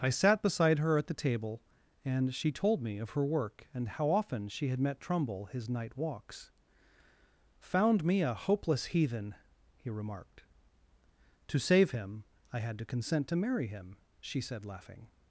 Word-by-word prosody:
I 130 Hz, -, +4 dB
sat 195 Hz, -, +6 dB
beside 160 Hz, -5 st, +4 dB
her 155 Hz, 0 st, +4 dB
at 150 Hz, -, +1 dB
the 170 Hz, -, -4 dB
table, 115 Hz, -7 st, -2 dB, 0.4 s
and 130 Hz, -1 st, 0 dB
she 155 Hz, +4 st, 0 dB
told 205 Hz, +10 st, +2 dB
me 105 Hz, -3 st, -5 dB
of 110 Hz, 0 st, -7 dB
her 145 Hz, -, 0 dB
work 140 Hz, -7 st, -2 dB
and 125 Hz, -3 st, -4 dB
how 150 Hz, +8 st, -1 dB
often 135 Hz, -, +1 dB
she 140 Hz, +7 st, -3 dB
had 130 Hz, 0 st, -2 dB
met 140 Hz, 0 st, 0 dB
Trumbull 135 Hz, -, -2 dB
his 120 Hz, +3 st, -8 dB
night 115 Hz, -2 st, -4 dB
walks. 155 Hz, +1 st, -7 dB, 1.1 s
'Found 210 Hz, 0 st, +3 dB
me 180 Hz, +3 st, +3 dB
a -, -, +1 dB
hopeless 170 Hz, -, +1 dB
heathen,' 120 Hz, -, 0 dB, 0.4 s
he 120 Hz, -, -8 dB
remarked. 105 Hz, -4 st, -9 dB, 1.0 s
'To 145 Hz, -, +1 dB
save 185 Hz, +8 st, +7 dB
him 105 Hz, -3 st, -7 dB, 0.3 s
I 125 Hz, -, -4 dB
had 115 Hz, -1 st, -5 dB
to 115 Hz, -, -6 dB
consent 130 Hz, +5 st, -1 dB
to 170 Hz, -, -1 dB
marry 205 Hz, -, 0 dB
him,' 100 Hz, -2 st, -12 dB, 0.2 s
she 135 Hz, -, -4 dB
said, 115 Hz, -3 st, -8 dB
laughing. 100 Hz, +4 st, -14 dB
130 Hz, 175 wpm, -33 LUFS, 110-160 Hz, 1.1 s, save